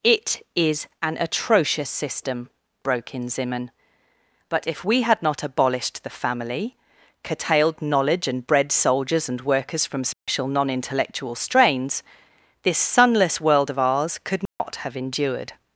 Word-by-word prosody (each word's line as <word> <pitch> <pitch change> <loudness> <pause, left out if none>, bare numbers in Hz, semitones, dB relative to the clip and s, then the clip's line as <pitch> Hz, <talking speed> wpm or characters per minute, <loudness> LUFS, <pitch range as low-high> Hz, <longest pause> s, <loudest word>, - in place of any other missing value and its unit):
"It 455 -1 +3
is 155 -3 +1 0.2
an 160 0 0
atrocious 165 - +2
system," 130 -3 -5 0.3
broke 130 0 -2
in 125 -2 -6
Zimmern, 125 0 -4 0.8
"but - - -1
if 165 -1 -5
we 230 +6 +3
had 225 -2 +3
not 155 -2 -1
abolished 130 -3 0
the - - -8
family, 125 - -4 0.5
curtailed 160 0 +1
knowledge 150 +4 +1
and 125 -1 -4
bred 145 -1 +3
soldiers 135 +4 +2
and 125 -1 -5
workers 140 +4 +1
from 135 -2 -5
special 130 +1 -2
non 140 0 0
intellectual 130 -1 -3
strains 140 - +3 0.6
this - - +2
sunless 230 -8 +5
world 150 -3 +4
of 140 - -6
ours 135 +5 +1
could 190 0 -4
not 195 - -7
have 135 -2 -8
endured." 130 +1 -3
140 Hz, 140 wpm, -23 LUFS, 130-165 Hz, 0.8 s, sunless